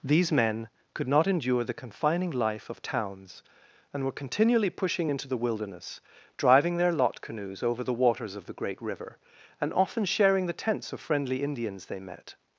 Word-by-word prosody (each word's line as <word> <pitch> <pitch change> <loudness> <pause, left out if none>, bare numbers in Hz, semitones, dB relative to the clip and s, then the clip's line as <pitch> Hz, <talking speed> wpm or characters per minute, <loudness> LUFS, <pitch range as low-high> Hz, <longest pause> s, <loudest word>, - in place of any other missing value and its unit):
These 160 +5 +4
men 115 -5 +2 0.3
could - - -4
not 150 +6 +5
endure 130 -10 +2
the - - -4
confining 150 - -1
life 110 -5 -2
of - - -9
towns, 95 -3 -5 0.5
and 140 -1 -3
were 135 - 0
continually 215 - +2
pushing 175 -4 -1
into 140 -1 -3
the 130 - -1
wilderness, 110 -6 -4 0.4
driving 145 +7 +6
their 175 0 +4
lot 130 -7 +1
canoes 100 -3 -8
over 120 +1 0
the 125 - -1
waters 120 -4 +1
of 100 - -10
the - - -10
great - - -5
river, - - -7 0.4
and - - -1
often 200 +3 +2
sharing 195 -1 +4
the 170 - -2
tents 220 -1 -3
of - - -7
friendly 140 -3 -1
Indians 115 -10 -4
they 95 - -7
met. 95 -1 -13
130 Hz, 180 wpm, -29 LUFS, 115-170 Hz, 0.5 s, driving